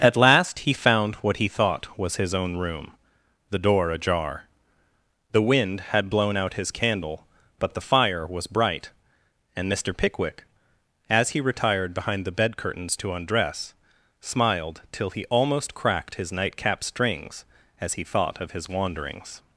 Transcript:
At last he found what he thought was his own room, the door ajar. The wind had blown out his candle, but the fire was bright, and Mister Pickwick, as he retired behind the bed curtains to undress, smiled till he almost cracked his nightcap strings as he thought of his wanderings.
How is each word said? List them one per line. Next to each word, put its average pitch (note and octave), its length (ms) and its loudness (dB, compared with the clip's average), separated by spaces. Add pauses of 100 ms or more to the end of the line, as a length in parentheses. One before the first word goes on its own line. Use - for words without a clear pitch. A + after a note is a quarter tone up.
At A#2+ 160 6
last C3+ 420 6
he C#3+ 140 0
found A2 440 4
what G#2 200 0
he G#2 140 0
thought - 480 0
was F#2 180 -2
his F#2+ 180 0
own F2+ 220 0
room, E2+ 380 -6 (560)
the G2+ 80 -2
door F#2 320 4
ajar. D#2+ 540 -2 (880)
The A2 80 6
wind G#2+ 400 2 (100)
had G2 180 2
blown G#2 280 2
out F#2+ 180 -2
his F#2+ 160 -6
candle, F#2 560 -4 (320)
but - 160 -2
the - 60 -4
fire G2 440 2
was E2+ 220 -6
bright, A2 440 0 (680)
and F#2 120 -4
Mister G2 240 -2
Pickwick, - 520 -4 (680)
as A2+ 200 4
he D#3 100 -2
retired G#2 540 0
behind G2 320 -2
the F2+ 120 -4
bed A2 180 2
curtains F2+ 420 -6
to G2 140 -6
undress, F2 600 -2 (460)
smiled F2+ 600 0 (100)
till G2 180 -4
he - 160 -8
almost C#3+ 480 0
cracked F#2+ 400 -2
his F2 180 -6
nightcap F#2+ 520 -2
strings - 600 -4 (360)
as F2 140 -6
he E2+ 100 -6
thought F2+ 360 -2
of E2+ 120 -8
his E2+ 160 -8
wanderings. F2+ 720 -6 (140)